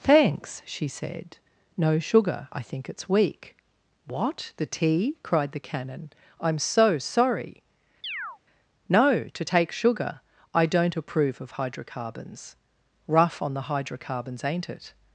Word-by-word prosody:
"Thanks," 300 +2 +5
she - - -4
said. - - -9 0.4
"No 155 -2 +3
sugar; 180 -3 +3
I 140 - -6
think 130 +2 -9
it's - - -9
weak." 195 -2 +1 0.5
"What, - - -4
the 155 - -2
tea?" 170 - 0
cried 145 -4 0
the 150 - -6
Canon. 135 +3 -8 0.3
"I'm 160 -1 0
so 215 +5 +5
sorry." 240 - 0 1.3
"No, 280 -5 +5
to 165 - -7
take 170 0 +3
sugar. 235 -1 0 0.3
I 165 -1 +5
don't 175 +1 +2
approve 150 -4 -1
of 130 - -13
hydrocarbons." 125 -3 -8 0.5
"Rough 165 +1 +4
on 140 -2 -3
the 135 +2 -4
hydrocarbons, 130 -2 -6
ain't 170 +6 -2
it?" - - -12
160 Hz, 130 wpm, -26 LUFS, 135-180 Hz, 1.3 s, Thanks